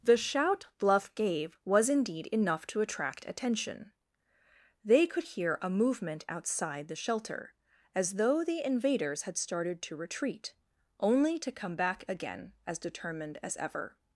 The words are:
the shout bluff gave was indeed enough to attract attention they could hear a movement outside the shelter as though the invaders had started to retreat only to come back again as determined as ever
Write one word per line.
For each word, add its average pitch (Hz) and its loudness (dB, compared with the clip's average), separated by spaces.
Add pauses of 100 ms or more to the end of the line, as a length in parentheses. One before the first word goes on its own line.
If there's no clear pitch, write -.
the 233 8
shout 302 0 (120)
bluff 196 4
gave 165 -2
was 214 6
indeed 220 0
enough 180 2
to 214 -2
attract 151 -4
attention - -4 (880)
they 254 8
could 339 -4
hear 170 -2
a 185 -4
movement 190 0
outside 156 -4
the 160 -8
shelter - -4 (400)
as 190 0
though 254 2
the 330 -2
invaders 185 0
had 180 -6
started 170 -2
to - -10
retreat - -6 (440)
only 277 4
to 269 -6
come 180 -8
back 180 -2
again 160 -8 (120)
as 165 -6
determined 160 -8
as - -6
ever - -8 (180)